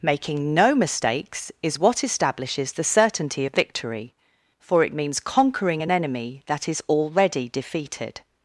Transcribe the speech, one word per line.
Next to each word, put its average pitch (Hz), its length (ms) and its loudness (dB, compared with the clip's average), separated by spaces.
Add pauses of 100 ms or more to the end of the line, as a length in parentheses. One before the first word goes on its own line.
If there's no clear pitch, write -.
Making 147 520 0
no 214 180 6
mistakes - 760 -2 (100)
is 147 160 -2
what 208 260 4
establishes 135 680 -2
the 165 120 -6
certainty 165 640 0
of 135 80 -2
victory, 117 640 -4 (460)
for 165 240 4
it - 80 -4
means 147 260 -4
conquering 202 640 2
an 160 100 -2
enemy 135 580 -2
that 147 200 -2
is 156 220 -4
already 151 580 2
defeated. 135 720 -6 (240)